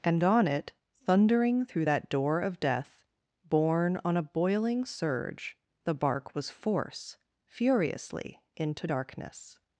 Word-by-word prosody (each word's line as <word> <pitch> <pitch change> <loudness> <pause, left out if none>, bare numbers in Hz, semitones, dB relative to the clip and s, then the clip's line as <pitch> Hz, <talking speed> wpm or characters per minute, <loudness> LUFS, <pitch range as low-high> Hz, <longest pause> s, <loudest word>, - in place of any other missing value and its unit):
And 170 0 +3
on 220 +6 +6
it, 145 +2 -3 0.2
thundering 235 +3 +4
through 165 -10 -2
that 145 -2 +1
door 145 +4 +1
of 185 -2 -3
death, 135 -1 -2 0.4
borne 165 +3 +2
on 175 0 +1
a 175 - +2
boiling 205 - 0
surge, 155 - -5 0.3
the 165 - 0
bark 140 -1 -2
was 145 -1 -4
force 215 +9 -4 0.3
furiously 250 +2 -1 0.2
into 155 +2 -4
darkness. 130 -6 -7
170 Hz, 130 wpm, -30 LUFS, 145-210 Hz, 0.4 s, on